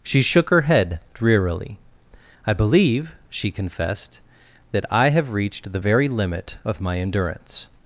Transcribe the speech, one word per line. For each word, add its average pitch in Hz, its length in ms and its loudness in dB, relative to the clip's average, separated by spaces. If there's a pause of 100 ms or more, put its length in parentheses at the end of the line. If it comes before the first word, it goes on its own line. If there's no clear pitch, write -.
She - 200 2
shook - 260 2
her 175 120 4
head 104 380 2 (140)
drearily. 101 680 0 (680)
"I 107 60 0
believe," 139 600 2 (160)
she - 220 -4
confessed, - 680 -6 (520)
"that 101 180 -2
I 120 200 2
have 147 200 0
reached 101 440 -4
the 95 60 -4
very 107 300 2
limit 98 600 -4
of 104 160 -4
my 90 160 -2
endurance." 92 680 -4 (200)